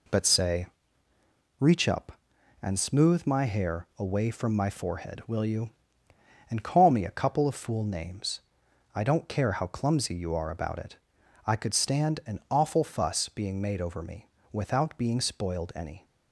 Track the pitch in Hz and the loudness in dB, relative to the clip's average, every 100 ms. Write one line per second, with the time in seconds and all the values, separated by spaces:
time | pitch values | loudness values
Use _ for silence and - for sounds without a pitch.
0 | _ 101 - - 90 87 90 _ _ _ | _ 0 2 2 2 0 -4 _ _ _
1 | _ _ _ _ _ _ 143 175 - 92 | _ _ _ _ _ _ 4 6 4 0
2 | - - _ _ _ _ 101 98 - 135 | -4 -20 _ _ _ _ -4 -2 0 4
3 | 160 175 147 135 135 101 90 85 - - | 6 4 2 0 0 0 0 -2 -8 -6
4 | 98 101 113 - 117 107 101 - 90 85 | -2 0 0 -2 0 2 0 -2 -6 -6
5 | 101 95 104 110 110 110 113 _ _ _ | -8 -12 -6 -2 0 -2 -4 _ _ _
6 | _ _ _ - - 113 - 175 180 120 | _ _ _ -20 -8 -8 2 6 8 6
7 | 85 - 139 - 143 - - 113 107 87 | 0 -2 0 2 0 -2 -4 -2 -2 -4
8 | 85 95 - - _ _ _ _ _ 107 | -8 -8 -8 -8 _ _ _ _ _ -2
9 | 104 160 - - 123 92 90 - 139 156 | 2 2 0 0 0 0 -4 -2 0 0
10 | 113 87 85 82 78 82 80 80 - - | 0 -4 -2 -2 -2 -4 -6 -6 -10 -16
11 | _ _ _ _ - 110 110 - - 139 | _ _ _ _ -2 -2 0 -2 0 0
12 | 156 156 - 101 _ 135 156 165 147 - | 0 -2 -6 -10 _ 2 4 2 0 0
13 | 80 - - - 101 95 101 98 87 85 | -2 0 -4 -4 -4 -2 -2 -2 -4 -6
14 | 82 92 - _ _ 104 101 131 156 - | -10 -12 -16 _ _ -6 -2 0 0 -2
15 | 120 120 - - 95 90 85 - 80 - | -2 0 -4 -4 -4 -4 -6 -8 -10 -12
16 | _ _ _ | _ _ _